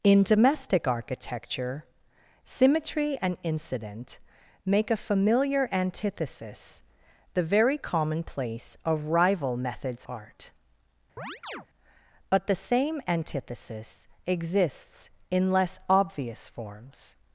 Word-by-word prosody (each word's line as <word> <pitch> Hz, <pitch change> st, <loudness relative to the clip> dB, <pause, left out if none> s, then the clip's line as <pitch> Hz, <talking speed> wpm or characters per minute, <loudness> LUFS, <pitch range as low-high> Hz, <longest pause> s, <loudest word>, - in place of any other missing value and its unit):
In 200 Hz, -1 st, +8 dB
domestic 220 Hz, -, +4 dB
architecture 125 Hz, +2 st, -2 dB, 0.6 s
Symmetry 295 Hz, +1 st, +2 dB
and 180 Hz, -2 st, 0 dB
Incident 130 Hz, -8 st, -5 dB, 0.5 s
make 205 Hz, +3 st, +3 dB
a 230 Hz, -, +3 dB
familiar 240 Hz, +7 st, +2 dB
antithesis 185 Hz, -, -4 dB, 0.5 s
the 180 Hz, -, +3 dB
very 220 Hz, -, +4 dB
commonplace 155 Hz, -, -3 dB
of 160 Hz, -2 st, 0 dB
rival 165 Hz, -5 st, +3 dB
methods 125 Hz, 0 st, -5 dB
art. 110 Hz, -3 st, -11 dB, 1.8 s
But 195 Hz, -, +3 dB
the 200 Hz, -, +3 dB
same 275 Hz, -, 0 dB
antithesis 125 Hz, -9 st, -5 dB, 0.2 s
exists 175 Hz, -1 st, -1 dB, 0.2 s
in 185 Hz, +1 st, +3 dB
less 190 Hz, -1 st, +2 dB
obvious 190 Hz, -, +1 dB
forms. 115 Hz, +3 st, -13 dB
175 Hz, 90 wpm, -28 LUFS, 130-205 Hz, 1.8 s, In